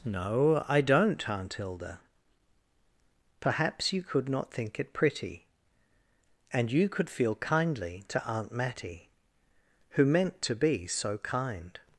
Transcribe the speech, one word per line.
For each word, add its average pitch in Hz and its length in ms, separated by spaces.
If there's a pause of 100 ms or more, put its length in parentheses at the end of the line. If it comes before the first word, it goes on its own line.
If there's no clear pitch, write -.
"No, 117 640
I 143 140
don't, 147 480
Aunt 95 240
Hilda." 90 460 (1400)
"Perhaps - 540
you 190 100
could 135 260
not 135 220
think 110 280
it 139 140
pretty, 98 540 (1040)
and 117 200
you 180 180
could 175 200
feel 113 260
kindly 113 720
to - 180
Aunt 110 260
Mattie, 117 580 (840)
who 143 140
meant 170 380
to 120 120
be 117 320
so 104 320
kind. 110 600 (180)